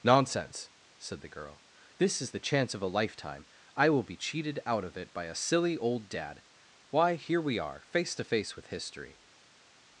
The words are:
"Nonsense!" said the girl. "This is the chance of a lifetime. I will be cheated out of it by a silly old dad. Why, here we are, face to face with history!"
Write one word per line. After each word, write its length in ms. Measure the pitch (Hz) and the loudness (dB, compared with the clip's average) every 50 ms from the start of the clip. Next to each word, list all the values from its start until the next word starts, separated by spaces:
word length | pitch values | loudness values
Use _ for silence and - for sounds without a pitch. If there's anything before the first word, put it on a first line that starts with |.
| - | 8
"Nonsense!" 640 | 120 127 139 135 131 - 104 80 - - - - - - - - - - | 8 8 8 6 4 -2 -4 -6 -6 -12 -14 -14 -14 -20 -20 -20 -20 -20
said 240 | - - - 95 71 | -16 -12 -10 -10 -10
the 80 | - 78 | -12 -14
girl. 340 | - 76 76 71 73 - - - - - - - - | -12 -12 -12 -12 -14 -18 -20 -20 -20 -20 -20 -20 -2
"This 240 | - 180 190 - - | 0 2 2 2 -2
is 100 | 135 - | -6 -6
the 100 | - 98 | -6 -6
chance 360 | - - 147 139 127 110 - | -2 2 2 2 2 0 -2
of 80 | 104 | -4
a 40 | 98 | -4
lifetime. 600 | 92 90 104 110 104 - - - 76 71 71 71 - - - - - - | 0 2 2 0 0 -2 -10 -10 -10 -10 -10 -14 -20 -20 -20 -20 -10 2
I 140 | - 143 156 | 4 6 6
will 140 | 151 135 | 6 4
be 140 | 104 - 90 | 2 -2 -8
cheated 420 | - - - - 160 156 151 143 147 - | -8 -8 -6 -4 -4 -4 -4 -6 -6 -2
out 200 | 120 117 107 92 | -2 -2 -2 -2
of 120 | 87 76 | -4 -8
it 160 | 92 90 - | -10 -10 -8
by 120 | - 87 85 | -8 -8 -8
a 100 | 82 85 | -6 -6
silly 420 | - - - 165 170 170 170 165 | -6 -2 2 2 2 2 2 0
old 320 | - 110 117 123 120 107 - | 0 0 0 0 -2 -4 -6
dad. 340 | - 85 78 73 73 - - - - - - - - - _ _ | -6 -6 -6 -6 -10 -14 -20 -20 -20 -20 -20 -20 -20 -20 _ _
Why, 240 | - 151 170 175 175 | 2 4 4 4 2
here 260 | 147 - - 165 170 | -2 -2 0 0 0
we 180 | 160 147 120 98 | 2 0 0 0
are, 220 | 80 73 69 71 | -2 -4 -6 -10
face 340 | - - - 175 175 - - | -16 0 0 0 0 0 -4
to 100 | - 113 | -6 -2
face 300 | - 120 110 98 - - | 0 0 0 0 -2 -10
with 120 | - - | -14 -10
history!" 540 | - - - - - - 71 67 64 - - _ - - - - _ _ - - - _ - - - - - | -8 -8 -8 -8 -10 -12 -12 -14 -16 -16 -20 _ -20 -20 -20 -20 _ _ -20 -20 -20 _ -20 -20 -20 -20 -20